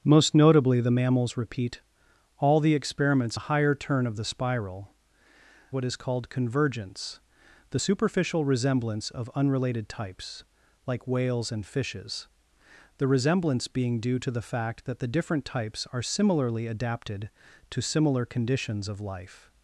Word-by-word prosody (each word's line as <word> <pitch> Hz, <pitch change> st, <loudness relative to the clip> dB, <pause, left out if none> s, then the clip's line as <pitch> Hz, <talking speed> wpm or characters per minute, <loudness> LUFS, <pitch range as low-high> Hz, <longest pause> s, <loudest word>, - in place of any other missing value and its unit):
Most 150 Hz, 0 st, +7 dB
notably 150 Hz, -5 st, +8 dB
the 125 Hz, -, +1 dB
mammals 125 Hz, -1 st, +2 dB
repeat 120 Hz, +1 st, -4 dB, 0.6 s
all 145 Hz, +2 st, +6 dB
the 155 Hz, 0 st, +5 dB
experiments 140 Hz, -4 st, +1 dB
a -, -, -6 dB
higher 150 Hz, -1 st, +3 dB
turn 135 Hz, -2 st, -1 dB
of 115 Hz, -3 st, -4 dB
the 110 Hz, 0 st, -6 dB
spiral. 100 Hz, -6 st, -4 dB, 0.8 s
What 135 Hz, -1 st, -3 dB
is 125 Hz, -, -2 dB
called 125 Hz, -2 st, -5 dB
convergence, 120 Hz, -5 st, -2 dB, 0.5 s
the 135 Hz, -, -1 dB
superficial 185 Hz, -, +1 dB
resemblance 125 Hz, -5 st, 0 dB
of 120 Hz, -4 st, -8 dB
unrelated 130 Hz, -6 st, 0 dB
types, 95 Hz, -4 st, -10 dB, 0.4 s
like 125 Hz, 0 st, -5 dB
whales 125 Hz, -3 st, -1 dB
and 105 Hz, -5 st, -6 dB
fishes, -, -, -6 dB, 0.7 s
the 135 Hz, -, +1 dB
resemblance 145 Hz, 0 st, +2 dB
being 120 Hz, -2 st, -1 dB
due 125 Hz, +2 st, -1 dB
to 135 Hz, -, -3 dB
the 120 Hz, -1 st, -4 dB
fact 115 Hz, +2 st, -5 dB
that 125 Hz, -3 st, -7 dB
the 130 Hz, -, -3 dB
different 160 Hz, 0 st, -1 dB
types 110 Hz, -4 st, -5 dB
are 125 Hz, -1 st, -3 dB
similarly 125 Hz, -, +1 dB
adapted 110 Hz, -2 st, -6 dB, 0.4 s
to 125 Hz, -, -3 dB
similar 140 Hz, -4 st, +2 dB
conditions 115 Hz, -4 st, -2 dB
of 105 Hz, -1 st, -8 dB
life. 95 Hz, -2 st, -12 dB
125 Hz, 145 wpm, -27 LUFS, 115-140 Hz, 0.8 s, notably